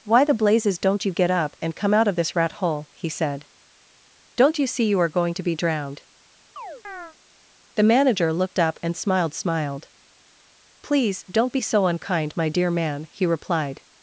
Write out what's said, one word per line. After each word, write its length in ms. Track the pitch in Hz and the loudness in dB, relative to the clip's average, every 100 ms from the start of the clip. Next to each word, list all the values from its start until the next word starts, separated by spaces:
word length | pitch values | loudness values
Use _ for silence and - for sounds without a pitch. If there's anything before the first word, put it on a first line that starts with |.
"Why 220 | 208 233 | 4 4
the 80 | 285 | 4
blazes 460 | 226 214 226 214 180 | 4 4 4 2 0
don't 260 | 190 202 | 0 2
you 80 | 202 | -2
get 160 | 175 180 | 0 0
up 260 | 180 151 - | 2 -2 -4
and 140 | 165 | -6
come 180 | - 202 | -2 2
out 140 | 208 220 | 2 2
of 80 | |
this 200 | 175 165 | 0 -2
rat 200 | 175 165 | 0 -2
hole?" 340 | - 175 151 147 | -2 -2 -2 -8
he 160 | - 160 | -8 -8
said. 360 | - 151 143 - _ _ _ _ _ _ _ _ - | -4 -4 -4 -12 _ _ _ _ _ _ _ _ 2
"Don't 200 | 269 320 | 2 4
you 80 | 269 | -2
see 220 | - 220 | 0 0
you 100 | 196 | 2
are 120 | 170 | 2
going 240 | 175 170 | 0 -2
to 100 | 170 | -2
be 120 | 170 165 | -4 -2
drowned?" 480 | 170 156 143 143 _ _ _ _ _ 1077 855 539 415 370 330 311 _ _ _ _ _ | -2 -2 -6 -12 _ _ _ _ _ -16 -14 -14 -14 -14 -16 -20 _ _ _ _ _
The 80 | - | 2
manager 500 | 214 240 277 208 165 | 4 4 2 0 0
looked 260 | 165 185 - | 0 -2 0
up 220 | 160 - | 0 -2
and 140 | 170 170 | -6 -4
smiled 380 | 202 190 165 | -2 0 -2
smiled. 560 | - 185 165 147 139 - _ _ _ _ _ _ _ _ _ | -4 -4 -2 -4 -8 -14 _ _ _ _ _ _ _ _ _
"Please, 460 | - 294 226 190 - | -2 0 2 -2 -2
don't 220 | 220 247 | 0 0
be 100 | 269 | -2
so 260 | - 214 185 | 0 2 2
unkind, 500 | 170 - 175 156 - | -2 -2 -2 -2 -2
my 120 | 160 | 0
dear 220 | 170 180 | 0 0
man," 380 | 170 160 143 156 | 0 -2 -4 -10
he 160 | - 175 | -2 0
replied. 560 | 165 - 165 143 135 _ _ | 0 0 -2 -2 -8 _ _